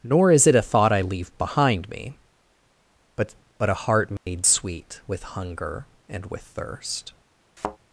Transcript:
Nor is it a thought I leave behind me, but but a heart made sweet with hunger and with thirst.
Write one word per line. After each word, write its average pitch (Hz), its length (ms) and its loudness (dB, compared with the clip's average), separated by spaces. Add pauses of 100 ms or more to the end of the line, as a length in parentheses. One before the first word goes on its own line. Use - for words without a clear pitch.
Nor 170 280 4
is 151 160 8
it 139 80 6
a 113 60 6
thought 110 300 4
I 101 100 2
leave 92 360 -6
behind 117 520 0
me, - 240 -14 (1000)
but - 200 -4 (240)
but 104 100 0
a 95 160 -4
heart 107 240 2
made 90 380 -4
sweet - 600 -2
with 98 160 -8
hunger 90 640 -10 (200)
and 95 200 -12
with - 160 -10
thirst. - 720 -12 (760)